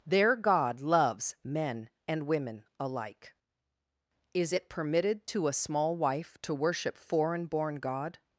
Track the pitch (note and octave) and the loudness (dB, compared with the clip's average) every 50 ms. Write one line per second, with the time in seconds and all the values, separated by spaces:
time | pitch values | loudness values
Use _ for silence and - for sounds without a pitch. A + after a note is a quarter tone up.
0 | _ D3+ E3+ G3 G3+ A3+ B3+ A#3 G#3 G#3+ F#3+ E3 C#3 A#2+ A#2+ B2 C#3 D#3 E3+ E3 | _ 2 4 4 6 4 4 2 4 4 4 4 4 0 -2 -4 0 2 4 4
1 | D3 B2 G#2+ G2 - - - _ _ C3 C#3+ D#3 D#3 C#3+ A#2 A2+ A2 - _ _ | 4 4 2 -2 -8 -10 -10 _ _ -4 -4 -2 -2 -2 -4 -6 -10 -14 _ _
2 | _ - D#3+ D#3+ C#3+ C#3+ D#3+ D3+ C#3 A#2+ A2 G#2+ G#2+ _ _ _ C#3 C3 C3 B2 | _ -4 -4 -4 0 0 0 0 -2 -4 -8 -12 _ _ _ _ -6 -4 -4 -6
3 | A2 G#2+ G2 _ - - _ _ _ _ _ _ _ _ _ _ _ _ _ _ | -6 -8 -10 _ -20 -20 _ _ _ _ _ _ _ _ _ _ _ _ _ _
4 | _ _ _ _ _ _ _ F3+ F3 D#3 F3+ F3+ - _ - F3 D#3 D3+ D#3 E3+ | _ _ _ _ _ _ _ -2 0 0 0 -2 -2 _ -6 -4 -2 2 2 2
5 | F3+ G3+ G#3+ G#3 _ - - G#3+ E3 D3 C#3 - - - D3+ D3 D3+ D#3+ E3+ E3+ | 2 2 -2 -2 _ -6 -2 0 0 0 0 0 -4 -2 0 0 0 0 0 0
6 | D#3 C3+ C3+ D3+ E3+ - - - - - D#3 C3+ D3 E3+ E3+ - - C#3+ - - | 0 0 0 -2 -6 -10 -16 -12 -6 -4 -2 0 0 0 0 0 -4 -4 -6 -6
7 | - _ F3+ D#3+ D3+ D#3+ E3+ E3+ E3+ D#3+ D#3+ D#3 D#3 D#3 D3 C#3+ C3 C3 C3 C3+ | -6 _ 2 2 2 2 0 -4 -4 -2 -2 -2 -2 -2 -4 -4 -4 -4 -4 -4
8 | C#3+ E3+ F3 - _ _ _ | -6 -6 -10 -12 _ _ _